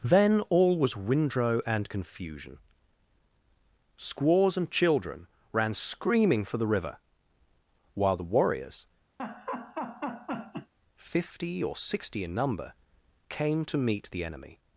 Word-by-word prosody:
Then 205 - +6
all 180 -1 +5
was 130 -7 +1
windrow 120 +1 +1
and 110 -3 -1
confusion. 80 -8 -9 1.4
Squaws 180 +6 +3
and 175 -3 -2
children 150 - +1 0.3
ran 110 0 +1
screaming 180 - +3
for 105 - -4
the 115 -1 -1
river, 105 -5 -1 1.0
while 95 -1 +2
the 90 -1 -9
warriors, - - +1 2.1
fifty 175 +1 -4
or - - -4
sixty 110 - -1
in 85 +1 -8
number, - - -3 0.6
came 155 +1 -1
to 150 - -2
meet 110 -6 -1
the 90 -1 -5
enemy. 80 -1 -11
120 Hz, 110 wpm, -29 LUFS, -, 2.1 s, Then